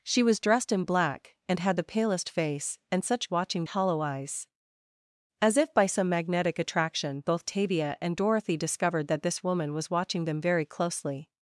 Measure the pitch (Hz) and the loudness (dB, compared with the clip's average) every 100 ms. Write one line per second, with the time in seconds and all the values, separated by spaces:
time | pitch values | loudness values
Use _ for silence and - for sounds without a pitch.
0 | - - 233 214 214 240 - 202 175 180 | 0 2 4 4 4 2 2 -2 2 2
1 | 160 131 - _ - 180 190 185 165 220 | 0 -2 -14 _ -2 0 2 0 0 0
2 | 220 185 - - 156 143 - - _ 185 | 0 0 -2 -2 -2 -2 -6 -10 _ -2
3 | - 240 - 175 185 180 165 196 190 156 | 0 -2 0 -2 -2 -4 -2 0 0 0
4 | 151 135 139 - - _ _ _ _ _ | -2 -4 -8 -10 -12 _ _ _ _ _
5 | _ _ _ _ 214 226 311 - 196 - | _ _ _ _ 2 4 4 4 4 2
6 | 185 170 165 175 175 165 165 175 160 - | 2 0 0 0 0 -2 -2 0 -2 -2
7 | 151 139 139 170 - 196 202 175 147 - | -6 -4 -2 -2 -2 -2 0 0 0 -4
8 | 175 170 208 220 - 160 160 - 175 170 | -4 0 2 0 0 -2 -2 0 0 0
9 | 147 156 175 - 180 180 147 151 160 175 | 0 0 0 -2 -2 0 -2 -4 -2 -2
10 | 170 180 160 156 175 175 151 - 175 - | -2 -4 -2 -2 0 0 -2 -2 -4 -2
11 | 151 139 156 _ | -6 -8 -12 _